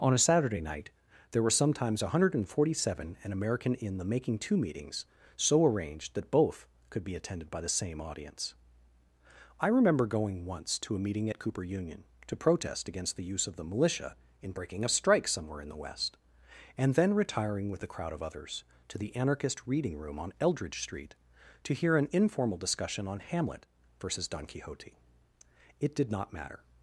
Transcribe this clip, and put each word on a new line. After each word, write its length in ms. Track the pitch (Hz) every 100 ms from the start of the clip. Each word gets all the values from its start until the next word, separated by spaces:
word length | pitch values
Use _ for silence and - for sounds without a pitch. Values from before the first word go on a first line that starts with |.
On 140 | 131
a 100 | 127
Saturday 360 | - 170 135 98
night 280 | 78 76 - _ _ - _
there 140 | 110
were 80 | 113
sometimes 500 | - 147 143 120 107
one 100 | 104
hundred 360 | 160 190 135 98
forty 340 | - 151 156
seven 360 | 110 87 78 87
AN 80 | 101
AMERICAN 440 | 98 104 120 127
IN 240 | 123 107 92
THE 60 |
MAKING 340 | 90 123 - 110
two 180 | - 202
meetings 480 | 95 73 73 - - _ - -
so 260 | - 151
arranged 520 | 156 107 78 76 -
that 160 | 131 -
both 340 | 147 120 - - _ _
could 140 | 110
be 100 | 90
attended 380 | 87 - 92 78
by 100 | 85
the 80 | 82
same 320 | - 95 78
audience. 540 | 78 76 76 - - - _ _ _ _ _ _ _ - - -
I 80 | 185
remember 400 | 247 214 147 113
going 400 | 107 107 92 87
once 320 | 87 85 -
to 160 | -
a 60 | 101
meeting 280 | 101 104 110
at 120 | 107
Cooper 260 | 110 104
Union 400 | 90 95 85 - - _ -
to 100 | -
protest 500 | 160 170 - - -
against 300 | 95 90 -
the 80 |
use 200 | 90 95
of 120 | - 87
the 80 |
militia 500 | 80 104 165 - 67 - _ _
in 120 | 98
breaking 320 | 92 87 92
a 40 | 120
strike 380 | - 190 202 -
somewhere 320 | - 78 76
in 80 | 73
the 80 |
West, 420 | 76 71 - - _ _ _ - - - -
and 180 | 131
then 180 | 135 185
retiring 560 | 208 202 - 107 101 101
with 140 | 92
a 40 | 90
crowd 260 | - 82
of 100 | 78
others 400 | 80 73 76 - _ - -
to 100 | -
the 160 | 104 123
anarchist 500 | 131 139 131 - -
reading 300 | 143 123 76
room 200 | 76 73
on 160 | 87 -
Eldridge 420 | 160 165 82 -
Street 360 | - 78 69 - _ _ - -
to 80 | -
hear 240 | 139 170 160
an 100 | 143
informal 440 | 180 208 - 120 90
discussion 480 | - - 92 -
on 140 | 98 98
Hamlet 480 | - 175 135 - - _ _ _
versus 300 | 92 - 85
Don 160 | 76
Quixote." 500 | 76 - 78 73 - _ _ _ _ _ _ _ - _
It 120 | 143
did 160 | 147 123
not 220 | 104 -
matter 320 | 90 67 - _ _